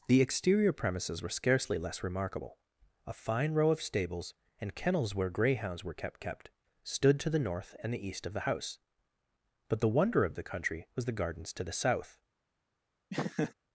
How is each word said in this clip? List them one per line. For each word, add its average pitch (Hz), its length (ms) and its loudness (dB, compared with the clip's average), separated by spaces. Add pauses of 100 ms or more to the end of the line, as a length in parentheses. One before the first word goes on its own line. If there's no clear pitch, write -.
The 131 140 8
exterior 190 520 4
premises 90 480 -2
were 87 80 -4
scarcely 127 480 2
less 85 260 -4
remarkable; 92 540 -4 (480)
a - 80 -8
fine 131 400 -2
row 156 180 6
of 156 100 0
stables, 87 520 -2 (260)
and 104 160 -6
kennels 139 400 0
where 95 140 2
greyhounds 107 540 0
were 85 100 -6
kept - 260 -8
kept, - 300 -8 (340)
stood 139 360 4
to - 100 -2
the 156 100 2
north 90 420 -2
and 113 120 -2
the 101 140 -4
east - 180 -8
of 90 80 -6
the 104 140 -4
house; - 340 -4 (880)
but 110 140 0
the 113 100 4
wonder 165 320 4
of 85 120 -2
the 85 80 -8
country 82 520 -6
was 120 100 -4
the 117 120 -4
gardens 82 360 -4
to - 100 -6
the 90 100 -6
south. - 460 -2 (1600)